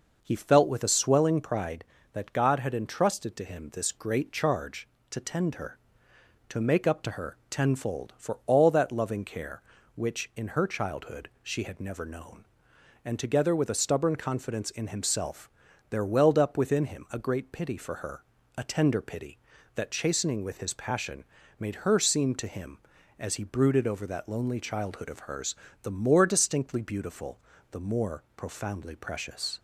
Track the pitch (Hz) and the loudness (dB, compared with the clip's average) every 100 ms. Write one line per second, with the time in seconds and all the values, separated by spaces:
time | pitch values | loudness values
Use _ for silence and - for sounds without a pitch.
0 | _ _ - 113 - 143 147 127 113 - | _ _ -4 -4 8 8 8 0 0 2
1 | - 135 160 160 - 110 87 82 - _ | 6 6 6 2 0 -4 -4 -8 -14 _
2 | _ 104 101 - 123 135 127 120 107 - | _ -10 -4 2 4 2 0 -4 -6 2
3 | 190 - 113 - 90 87 78 90 90 - | 2 2 -8 -8 -10 -10 -10 -6 -6 -6
4 | 107 117 - - 156 107 69 - - _ | -2 -2 -2 0 0 0 -2 -12 -16 _
5 | _ 127 - 170 175 - - - _ _ | _ -10 -6 -2 -2 -2 -10 -12 _ _
6 | _ - _ _ _ 117 113 170 165 156 | _ -20 _ _ _ 0 2 4 4 0
7 | - 104 85 - _ - 139 131 113 80 | -4 -6 -8 -10 _ 0 2 2 -2 -4
8 | 58 _ - 107 - 131 160 156 131 117 | -8 _ -8 -6 4 8 8 6 2 0
9 | 107 104 98 92 73 69 _ - _ - | -2 -2 -6 -8 -10 -12 _ -20 _ -4
10 | 117 117 - - 107 - 185 - 98 71 | -4 -4 -10 -8 -4 0 0 0 -4 -4
11 | - 71 - _ - - 95 92 95 87 | -10 -12 -14 _ -6 -6 -6 -6 -8 -6
12 | 80 85 - - _ _ _ _ - _ | -8 -10 -14 -20 _ _ _ _ -20 _
13 | - 117 123 143 151 165 139 107 - 139 | -6 -4 2 2 4 2 0 0 0 2
14 | 165 156 - 127 - 113 101 - 110 104 | 2 0 -2 -4 -4 -6 -6 -6 -6 -4
15 | - - 78 - - _ _ _ _ 110 | -2 -2 -4 -8 -20 _ _ _ _ -4
16 | 101 117 151 151 139 - 131 143 139 - | 2 6 8 8 4 2 2 2 0 -6
17 | - 120 127 127 - - 151 104 - 82 | -10 -6 -2 -4 -4 -8 -6 -6 -6 -6
18 | 73 - _ _ _ - - - 151 113 | -8 -10 _ _ _ -10 -4 2 4 2
19 | - 85 76 - _ - _ - 107 - | -4 -12 -12 -16 _ -20 _ -6 -4 -2
20 | 156 170 165 113 95 - 95 - - 120 | 0 0 0 -2 -4 -6 -8 -8 -4 -4
21 | - 67 - - - _ 107 101 190 214 | -4 -10 -16 -20 -20 _ -8 -4 2 2
22 | - 151 135 123 104 101 73 69 _ _ | 4 2 0 0 -6 -10 -12 -16 _ _
23 | _ - 107 - 101 123 135 131 117 98 | _ -10 -6 -6 -4 4 4 4 2 -4
24 | 98 90 - 110 123 120 - 107 101 - | -4 -6 -4 -4 -2 -4 -4 -4 -4 -6
25 | - 76 - 69 65 - - _ - 95 | -10 -12 -10 -8 -8 -10 -18 _ -8 -2
26 | 117 160 185 196 - 147 139 123 104 101 | 6 6 6 4 2 0 0 -4 -4 -4
27 | 87 - 69 - _ - _ 92 95 117 | -4 -8 -10 -12 _ -20 _ -8 -2 0
28 | 104 76 _ - 95 - 104 98 80 80 | 0 -4 _ -12 -10 -6 -6 -6 -10 -10
29 | - 80 - - - - | -8 -8 -8 -8 -10 -8